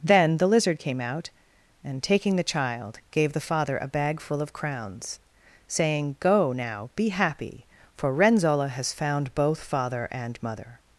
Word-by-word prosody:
Then 165 Hz, -3 st, +7 dB
the 180 Hz, -, +4 dB
lizard 195 Hz, -7 st, +4 dB
came 130 Hz, -3 st, -4 dB
out, 130 Hz, +8 st, -5 dB, 0.5 s
and 135 Hz, -1 st, -8 dB
taking 200 Hz, +4 st, +3 dB
the 175 Hz, -, +1 dB
child 120 Hz, -9 st, -3 dB
gave 155 Hz, -2 st, +2 dB
the 160 Hz, -, -3 dB
father 145 Hz, -2 st, -1 dB
a -, -, -6 dB
bag 150 Hz, +2 st, -1 dB
full 150 Hz, 0 st, -4 dB
of 150 Hz, -, -6 dB
crowns, 125 Hz, -11 st, -7 dB, 0.5 s
saying, 150 Hz, -4 st, 0 dB
"Go 185 Hz, -6 st, +4 dB
now, 115 Hz, -3 st, -6 dB
be 220 Hz, +2 st, +1 dB
happy, 185 Hz, -6 st, -2 dB, 0.3 s
for 140 Hz, -2 st, -2 dB
Renzolla 165 Hz, -7 st, +5 dB
has 130 Hz, -1 st, -3 dB
found 145 Hz, -4 st, -2 dB
both 150 Hz, +1 st, +1 dB
father 125 Hz, -4 st, -3 dB
and 120 Hz, -1 st, -8 dB
mother." 115 Hz, +1 st, -9 dB
145 Hz, 165 wpm, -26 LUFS, 125-165 Hz, 0.5 s, Then